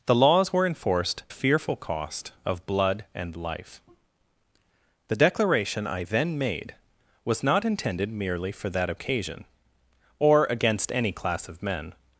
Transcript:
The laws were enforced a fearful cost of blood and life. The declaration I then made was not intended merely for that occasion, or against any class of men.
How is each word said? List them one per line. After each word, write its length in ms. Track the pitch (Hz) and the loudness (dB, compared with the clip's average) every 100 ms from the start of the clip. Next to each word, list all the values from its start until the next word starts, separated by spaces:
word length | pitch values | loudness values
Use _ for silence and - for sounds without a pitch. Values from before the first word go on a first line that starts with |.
| - | 4
The 80 | |
laws 360 | 120 135 175 185 | 6 6 6 2
were 140 | 185 | 0
enforced 580 | 185 160 107 90 87 - - | 0 -2 0 0 0 -6 -12
a 40 | |
fearful 460 | - 131 151 - 139 | -2 0 2 0 -6
cost 560 | - 80 76 - - _ | -4 -6 -4 -10 -14 _
of 220 | 98 90 - | -6 -6 -2
blood 380 | 98 95 98 - | 0 2 0 -8
and 220 | - 85 82 | -8 -8 -6
life. 440 | 85 78 - - _ - _ _ _ _ _ _ _ _ _ _ _ | -8 -8 -12 -20 _ -20 _ _ _ _ _ _ _ _ _ _ _
The 80 | |
declaration 720 | 107 156 - 202 135 98 - 101 | 4 4 4 2 2 0 -4 -4
I 160 | 92 | -4
then 380 | 87 110 165 151 | -2 -2 0 -2
made 360 | 131 80 - - _ _ _ _ | -4 -4 -10 -18 _ _ _ _
was 180 | - 113 | -2 0
not 220 | 135 180 | 2 2
intended 460 | 226 208 117 90 104 | 2 -2 -2 -2 -2
merely 420 | 107 95 87 92 | -2 -2 -2 -4
for 180 | - 101 | -4 -4
that 200 | 90 90 | -2 -2
occasion, 540 | 85 - 131 85 - - _ _ _ _ _ _ _ | -4 -4 -4 -4 -10 -14 _ _ _ _ _ _ _
or 280 | 151 151 151 | 6 6 4
against 460 | 117 117 107 - | 2 2 2 -2
any 200 | 123 113 | -2 -2
class 360 | - 92 87 - | -2 -4 -4 -6
of 140 | 82 | -6
men. 320 | 104 85 80 - _ | -4 -4 -6 -16 _